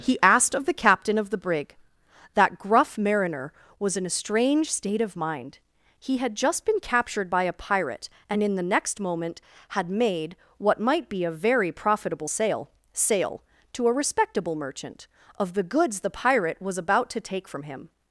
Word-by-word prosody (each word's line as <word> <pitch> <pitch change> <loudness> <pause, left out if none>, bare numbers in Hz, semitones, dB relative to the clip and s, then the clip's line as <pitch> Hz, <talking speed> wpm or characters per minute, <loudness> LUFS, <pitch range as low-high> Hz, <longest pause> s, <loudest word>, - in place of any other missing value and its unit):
he 255 - +1
asked 245 +1 +8
of 275 - -2
the 355 - +1
captain 210 - +4
of 215 -2 -1
the 220 - -2
brig. 170 -7 -4 0.6
That 180 - +5
gruff 230 - +3
mariner 185 -9 -1 0.3
was 200 -2 -1
in 190 -2 -3
a 175 - 0
strange 270 +9 +1
state 210 +2 -1
of 215 -5 -3
mind. 155 -5 -6 0.4
He 265 -1 -2
had 255 -3 -3
just 275 - 0
been 435 -2 +2
captured 240 - -1
by 180 0 +2
a 175 -1 -1
pirate, 195 +2 -3 0.2
and 205 0 0
in 205 -2 +1
the 180 - -3
next 210 +2 0
moment 170 -3 -5 0.3
had 190 -3 -3
made, 190 -6 -1 0.2
what 210 0 +2
might 275 +9 +1
be 190 -4 -4
a 170 - -2
very 190 +1 +2
profitable 185 -8 -2
sale 220 +8 -1 0.2
sale, - - +1 0.3
to 245 -2 0
a 235 - +5
respectable 265 - 0
merchant, 140 -3 -10 0.3
of 195 -4 -2
the 205 +1 0
goods 230 - 0
the 200 - -3
pirate 245 -10 +1
was 190 -1 -5
about 200 +7 +2
to 230 - -5
take 190 0 -8
from 140 -5 -10
him. 140 -3 -14
200 Hz, 185 wpm, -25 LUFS, 175-235 Hz, 0.6 s, asked